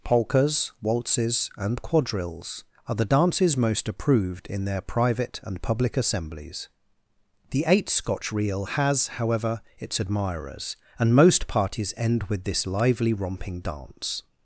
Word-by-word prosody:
Polkas, 130 Hz, +5 st, +2 dB
waltzes, 115 Hz, +1 st, +1 dB
and 110 Hz, +4 st, -3 dB
quadrilles, 100 Hz, -, -2 dB, 0.2 s
are -, -, -2 dB
the 115 Hz, -, +1 dB
dances 170 Hz, -, +4 dB
most 115 Hz, -4 st, +1 dB
approved 105 Hz, -7 st, 0 dB
in 100 Hz, 0 st, -5 dB
their 100 Hz, -1 st, -3 dB
private 120 Hz, +3 st, -1 dB
and 95 Hz, -4 st, -8 dB
public 115 Hz, +6 st, -1 dB
assemblies. 85 Hz, -, -3 dB, 0.8 s
The 145 Hz, +4 st, 0 dB
eight 185 Hz, +4 st, +4 dB
Scotch -, -, 0 dB
reel 100 Hz, -2 st, -2 dB
has, 140 Hz, +4 st, +2 dB
however, 115 Hz, -1 st, -1 dB, 0.2 s
its -, -, -3 dB
admirers, 95 Hz, -5 st, -4 dB, 0.2 s
and 115 Hz, +1 st, +4 dB
most 170 Hz, +6 st, +8 dB
parties 100 Hz, 0 st, -1 dB
end 115 Hz, -1 st, 0 dB
with 100 Hz, -2 st, -4 dB
this 95 Hz, -4 st, 0 dB
lively 115 Hz, +4 st, +2 dB
romping 95 Hz, -2 st, -6 dB
dance. 75 Hz, -6 st, -6 dB
115 Hz, 135 wpm, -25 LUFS, 95-125 Hz, 0.8 s, most